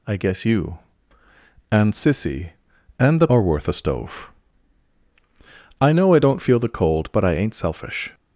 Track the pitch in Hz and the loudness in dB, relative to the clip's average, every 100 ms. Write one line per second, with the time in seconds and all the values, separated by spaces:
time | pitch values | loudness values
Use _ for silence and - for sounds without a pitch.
0 | - 101 95 92 113 110 - 82 _ _ | -6 -4 -2 -2 0 0 -2 -10 _ _
1 | _ _ _ _ _ _ _ 107 107 - | _ _ _ _ _ _ _ 2 2 2
2 | 151 139 - 67 85 _ _ _ _ - | 0 0 -4 -8 -12 _ _ _ _ 0
3 | 127 160 160 123 92 76 - - - 64 | 2 2 4 4 2 0 -2 -4 -4 -6
4 | 55 - - _ _ _ _ _ _ _ | -8 -16 -20 _ _ _ _ _ _ _
5 | _ _ _ _ - - _ _ 139 160 | _ _ _ _ -20 -20 _ _ 2 4
6 | 190 160 139 120 - 120 120 - 85 80 | 4 4 4 0 0 0 0 -2 0 0
7 | 78 107 95 78 107 - 85 78 - - | -2 0 0 0 -2 -4 -6 -6 -12 -12
8 | - _ _ | -12 _ _